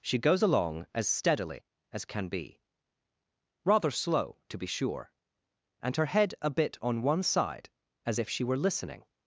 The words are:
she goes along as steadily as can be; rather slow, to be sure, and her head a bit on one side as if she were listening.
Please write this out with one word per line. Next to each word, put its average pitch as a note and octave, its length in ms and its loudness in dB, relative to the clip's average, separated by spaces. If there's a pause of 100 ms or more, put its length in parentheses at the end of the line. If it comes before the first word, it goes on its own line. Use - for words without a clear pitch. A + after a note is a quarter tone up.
she - 160 -2
goes E3 260 4
along F2 520 2
as A2+ 140 0
steadily F#2+ 520 0 (320)
as - 160 -8
can F#2+ 220 -4
be; E2+ 300 -8 (1040)
rather F#3+ 240 4
slow, A#2+ 480 -2 (100)
to - 80 -10
be F#2 100 -6
sure, F2 460 -4 (720)
and - 160 -2
her D#3+ 80 2
head G3+ 340 2
a D3+ 100 0
bit D3 320 0
on A#2 200 0
one D3+ 200 2
side F#2+ 460 -2 (380)
as A2+ 120 0
if A2+ 140 -2
she - 140 -4
were B2+ 120 0
listening. C3+ 500 -4 (200)